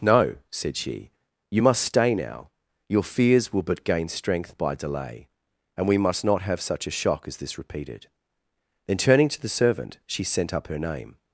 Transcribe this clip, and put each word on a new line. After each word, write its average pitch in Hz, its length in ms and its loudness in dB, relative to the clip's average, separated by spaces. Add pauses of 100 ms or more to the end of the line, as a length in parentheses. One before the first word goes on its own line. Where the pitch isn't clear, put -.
"No," 107 360 4 (120)
said - 260 -8
she; 52 360 -8 (400)
"you 104 100 2
must 123 240 4
stay 120 300 2
now: 58 360 -8 (380)
your 101 160 2
fears 123 480 2
will 98 100 0
but 85 220 -4
gain 82 240 0
strength - 480 -4
by 71 180 -2
delay; 67 540 -8 (480)
and 92 100 -2
we 101 120 4
must 92 260 0
not 104 160 2
have 95 220 -4
such - 240 -6
a 82 100 -6
shock 80 320 -2
as 78 80 -12
this - 220 -10
repeated." 65 480 -12 (840)
Then, 98 80 0
turning 139 320 6
to - 140 -8
the 110 120 -6
servant, - 520 0
she - 180 -6
sent 87 300 -2
up 78 140 -4
her 76 100 -6
name. 71 400 -8 (160)